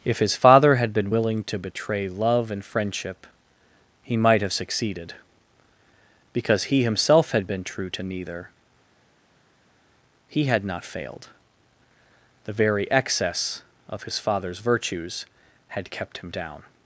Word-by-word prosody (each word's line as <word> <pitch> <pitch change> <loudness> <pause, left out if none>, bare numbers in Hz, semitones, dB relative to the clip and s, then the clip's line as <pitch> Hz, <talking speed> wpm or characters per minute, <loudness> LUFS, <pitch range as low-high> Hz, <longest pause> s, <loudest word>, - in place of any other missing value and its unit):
If 115 -2 -1
his 105 -2 +2
father 135 +3 +9
had 120 -4 -1
been 105 -1 -1
willing 110 0 0
to 105 - -5
betray 100 +2 -5
love 115 +4 0
and 100 -1 -7
friendship, 100 -4 -5 0.8
he 120 - -4
might 110 -1 +5
have 95 -3 -2
succeeded. 90 -5 -4 1.2
Because - - +1
he 135 -2 +2
himself 145 - +4
had 110 -4 +1
been 95 -2 -6
true 95 0 -8
to 90 - -7
neither, 90 -2 -9 1.8
he 150 -1 -1
had 110 -6 +1
not 90 -3 -7
failed. - - -11 1.2
The 110 - -8
very 105 -2 +1
excess 135 -1 0 0.3
of - - -10
his - - -3
father's 95 -3 -4
virtues 100 -7 -2 0.4
had - - -9
kept - - -9
him - - -14
down. - - -9
105 Hz, 135 wpm, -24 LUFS, 95-115 Hz, 1.8 s, father